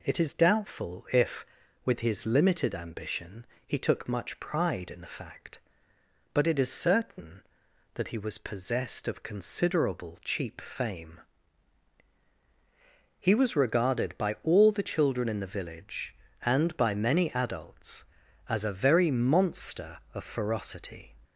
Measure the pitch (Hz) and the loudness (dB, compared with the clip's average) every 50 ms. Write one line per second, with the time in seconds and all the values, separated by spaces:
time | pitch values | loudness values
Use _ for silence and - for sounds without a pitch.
0 | _ - 135 - 170 143 - - 165 175 208 220 202 - - - 107 87 90 92 | _ -2 0 2 0 0 4 4 6 6 6 4 0 -4 -8 -6 -6 -6 -6 -10
1 | - - - 123 117 - - - - _ - _ _ _ _ _ _ 127 120 - | -6 4 4 4 4 4 0 -12 -14 _ -20 _ _ _ _ _ _ -2 0 2
2 | 117 117 107 - - 113 113 139 175 196 175 - - 113 98 87 85 85 82 - | 2 0 0 0 0 2 4 4 4 4 2 2 -2 -2 -2 -4 -8 -10 -10 -10
3 | 80 - - - 85 85 101 113 - - - - _ _ - 131 - - 139 - | -8 -8 -8 -8 -10 -12 -14 -16 -16 -18 -20 -20 _ _ -6 -2 2 0 0 0
4 | - - 120 123 - - - _ - - - 156 180 170 127 92 90 - 87 87 | 0 -4 -4 -2 -4 -6 -12 _ -10 -6 -2 0 0 0 0 -2 -6 -8 -10 -12
5 | 87 - - - 92 82 - - _ - - - _ _ _ _ _ _ _ _ | -12 -14 -12 -12 -12 -14 -14 -18 _ -20 -20 -20 _ _ _ _ _ _ _ _
6 | _ _ _ _ _ _ _ 147 143 165 156 143 131 - - - - 170 190 226 | _ _ _ _ _ _ _ 2 2 2 2 2 2 0 0 0 2 2 2 2
7 | 220 - - - 80 80 87 95 _ _ _ _ _ _ _ _ _ _ _ - | 0 -4 -12 -18 -16 -16 -16 -18 _ _ _ _ _ _ _ _ _ _ _ -6
8 | 110 - - 107 98 107 - - _ - 107 95 - - 117 123 127 - - - | -4 -4 -4 -4 -4 -4 -6 -6 _ -8 -8 -6 -2 -2 -2 -2 -2 -2 -6 -4
9 | - 120 104 - - - 107 101 - - - - 175 175 175 175 135 107 90 - | -4 -6 -6 -6 -8 -8 -8 -6 -4 -4 0 0 0 2 2 2 2 0 -2 -4
10 | 87 82 82 - - - - - 143 113 _ - - - - - 127 113 95 82 | -8 -12 -12 -10 -6 -6 -4 -4 -4 -6 _ -12 -16 -14 -4 -4 -4 -2 -2 -8
11 | 80 80 82 - - _ _ _ _ _ _ _ _ _ _ _ _ _ _ _ | -10 -14 -16 -20 -20 _ _ _ _ _ _ _ _ _ _ _ _ _ _ _
12 | _ _ _ _ _ _ _ _ _ _ _ _ _ _ _ _ _ _ _ _ | _ _ _ _ _ _ _ _ _ _ _ _ _ _ _ _ _ _ _ _
13 | _ _ _ _ - 180 208 233 269 233 - 151 135 117 - 120 117 131 127 117 | _ _ _ _ 4 4 6 6 4 2 4 2 2 2 2 2 2 2 2 0
14 | 104 87 - - 110 104 110 - - 160 170 196 214 214 208 - 185 - - - | -2 -2 -2 -2 -2 -2 -2 -2 0 4 6 8 8 6 6 2 -4 -2 0 2
15 | 147 139 127 123 123 117 107 104 98 92 - 101 90 85 82 82 95 - - - | 2 2 2 0 0 0 0 -2 -4 -4 -4 -4 -4 -4 -8 -12 -14 -12 -10 -10
16 | - - - - - - _ _ - 120 127 139 160 170 - - 120 110 101 104 | -10 -10 -14 -20 -20 -20 _ _ 0 2 2 2 2 0 2 2 2 2 2 2
17 | 107 117 143 175 180 151 - 123 127 110 98 80 80 85 - - - - - - | 2 2 4 2 2 0 0 -2 -2 -2 -4 -8 -8 -12 -18 -20 -18 -16 -16 -16
18 | - - _ - _ _ _ _ - - 117 107 98 107 95 92 117 135 156 180 | -18 -20 _ -20 _ _ _ _ -4 -2 -2 0 0 -2 -2 2 4 4 6 6
19 | 180 160 131 120 120 127 147 180 190 170 - - - - - - 85 80 82 - | 4 4 2 2 4 4 4 4 4 2 -2 -6 -8 -6 -6 -8 -8 -10 -12 -16
20 | _ - - 104 - - - - 107 104 113 104 - - - 90 - - - 92 | _ -10 -10 -8 -8 -6 -4 -4 -2 -2 -2 -2 -4 -8 -10 -10 -10 -10 -12 -12
21 | - - - - - _ _ | -18 -20 -20 -20 -20 _ _